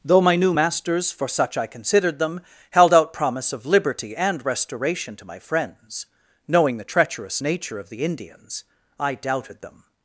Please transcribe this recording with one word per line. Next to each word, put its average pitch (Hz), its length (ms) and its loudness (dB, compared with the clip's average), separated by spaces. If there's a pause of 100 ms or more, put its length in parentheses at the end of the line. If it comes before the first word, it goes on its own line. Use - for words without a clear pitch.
Though 180 180 6
my 180 140 4
new 180 180 2
masters, 170 600 0
for - 160 -6
such - 300 -2
I 113 100 -2
considered 165 520 0
them, 160 220 -2 (300)
held 175 220 8
out 160 200 6
promise 131 380 -4
of 117 160 -10
liberty 143 480 0
and 165 320 -4
restoration 131 720 -6
to 101 100 -20
my 90 140 -14
friends, - 680 -6 (400)
knowing 147 320 2
the 104 60 -12
treacherous - 580 -2
nature 147 380 -6
of 95 100 -12
the 113 160 -6
Indians, 135 600 -10 (360)
I 143 140 -2
doubted 131 480 -6
them. 71 240 -20 (180)